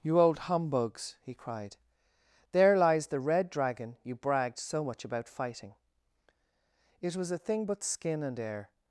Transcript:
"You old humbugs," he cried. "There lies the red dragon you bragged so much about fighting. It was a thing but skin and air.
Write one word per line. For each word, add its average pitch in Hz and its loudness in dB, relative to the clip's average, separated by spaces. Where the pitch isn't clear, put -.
"You 160 4
old 165 6
humbugs," 143 -2
he 127 -14
cried. 110 -12
"There 190 6
lies 160 4
the 143 -2
red 165 2
dragon 123 -4
you 123 -6
bragged 131 0
so - -4
much 127 -8
about 117 -6
fighting. 113 -10
It 175 -4
was 180 -4
a 175 -2
thing 214 -2
but 202 -4
skin 156 -4
and 127 -6
air. 107 -8